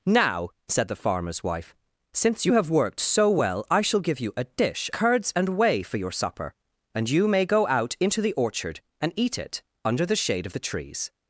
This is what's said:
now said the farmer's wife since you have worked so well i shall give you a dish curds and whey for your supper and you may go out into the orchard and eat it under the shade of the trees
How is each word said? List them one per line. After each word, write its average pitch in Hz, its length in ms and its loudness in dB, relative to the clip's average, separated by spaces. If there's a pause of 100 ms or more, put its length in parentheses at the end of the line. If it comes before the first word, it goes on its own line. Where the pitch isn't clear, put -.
now 135 440 2 (180)
said - 200 0
the 110 80 -4
farmer's 90 480 -2
wife 85 320 -4 (380)
since - 320 0
you 277 80 4
have 202 160 4
worked 143 300 2
so 208 300 2
well 110 400 0
i 196 120 4
shall 208 180 0
give 165 200 -2
you 113 160 -4
a 127 100 -2
dish - 460 -2
curds 233 440 0
and 185 220 0
whey 185 260 2
for - 140 -4
your 92 140 -2
supper - 420 -6 (420)
and 113 140 -2
you 170 180 2
may 190 180 2
go 208 220 2
out 127 320 0
into 196 220 0
the 208 120 0
orchard 104 480 -4 (200)
and 156 140 -2
eat 240 220 -2
it - 240 -10 (240)
under 123 200 0
the 196 100 0
shade 92 300 -2
of 92 80 -8
the - 80 -6
trees - 520 -8 (180)